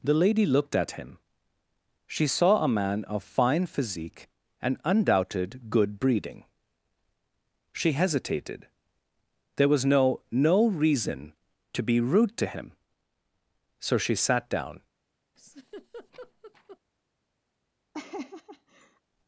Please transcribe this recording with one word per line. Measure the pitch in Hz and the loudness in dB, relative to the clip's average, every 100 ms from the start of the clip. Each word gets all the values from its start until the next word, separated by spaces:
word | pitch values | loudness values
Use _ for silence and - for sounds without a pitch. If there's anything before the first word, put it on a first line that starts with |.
The | 135 | 2
lady | 151 185 220 190 | 2 2 2 2
looked | 135 143 | 2 2
at | 98 85 | -2 -2
him. | - 65 - _ _ _ _ _ _ _ _ _ | -8 -14 -18 _ _ _ _ _ _ _ _ _
She | - 151 | -2 -2
saw | - 175 208 | 2 4 4
a | 151 | 2
man | 110 98 101 | 2 0 -2
of | - 104 | -4 -6
fine | - - 123 156 180 | -2 0 2 2 -2
physique | - 117 90 82 - - _ _ _ | -4 -4 -6 -10 -12 -20 _ _ _
and | 123 131 | -6 -4
undoubted | 156 208 135 98 92 95 92 131 117 | 0 2 4 2 2 -4 -4 -8 -2
good | 113 101 101 | 2 2 0
breeding. | 131 113 73 53 - _ _ _ _ _ _ _ _ _ _ _ _ | 0 0 -2 -16 -20 _ _ _ _ _ _ _ _ _ _ _ _
She | - 170 | -4 -2
hesitated. | 139 180 151 - 78 - - - _ _ _ _ _ _ _ _ - | 0 -2 -2 -2 -6 -6 -14 -16 _ _ _ _ _ _ _ _ 0
There | 139 | 2
was | 147 | 4
no | 135 139 131 - _ | 4 4 2 0 _
no | 120 151 190 226 | 0 4 4 2
reason | 175 156 139 92 69 73 _ _ _ _ | 2 2 2 -2 -8 -12 _ _ _ _
to | - | -6
be | 113 120 | 0 0
rude | 120 185 233 - | 2 2 2 -2
to | 98 | -6
him, | 85 53 _ _ _ _ _ _ _ _ _ _ _ | -6 -14 _ _ _ _ _ _ _ _ _ _ _
so | - 117 | -2 -2
she | - | 0
sat | 107 - 123 - | -2 0 -2 0
down. | 90 71 80 _ _ _ _ _ _ - 285 _ 403 _ 466 - - 494 _ 440 _ _ 381 _ _ _ _ _ _ _ _ _ _ _ 302 - 370 - 349 - - _ _ _ _ _ _ | -4 -4 -14 _ _ _ _ _ _ -20 -20 _ -20 _ -20 -20 -20 -20 _ -20 _ _ -20 _ _ _ _ _ _ _ _ _ _ _ -18 -14 -14 -14 -18 -20 -20 _ _ _ _ _ _